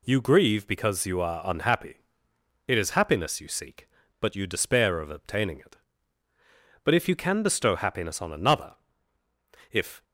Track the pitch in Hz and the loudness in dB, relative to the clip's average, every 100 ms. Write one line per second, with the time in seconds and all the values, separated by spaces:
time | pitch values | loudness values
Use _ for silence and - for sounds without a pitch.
0 | 117 131 120 170 147 107 - 95 110 92 | 2 0 6 4 6 0 -2 -2 0 -2
1 | 95 90 85 82 90 85 120 117 - - | -4 -2 -2 -4 -4 -2 0 0 -2 -18
2 | _ _ _ _ _ _ - 120 95 - | _ _ _ _ _ _ -2 0 2 0
3 | - 120 78 - - - 71 - _ _ | 2 0 0 -8 -8 -10 -10 -20 _ _
4 | _ _ 107 101 95 - - 123 107 85 | _ _ -4 -2 -6 -4 0 2 2 0
5 | 76 76 - 104 101 73 - - _ _ | -6 -12 -6 -2 -2 -6 -18 -20 _ _
6 | _ _ _ _ _ _ _ _ - 170 | _ _ _ _ _ _ _ _ 2 4
7 | - 180 175 202 208 - 113 87 98 - | 2 0 0 0 0 2 2 2 -2 -4
8 | 82 - 85 76 110 147 - _ _ _ | -8 -6 -8 -2 2 2 -2 _ _ _
9 | _ _ _ _ _ - - 110 - - | _ _ _ _ _ -20 -4 -4 -4 -12
10 | _ | _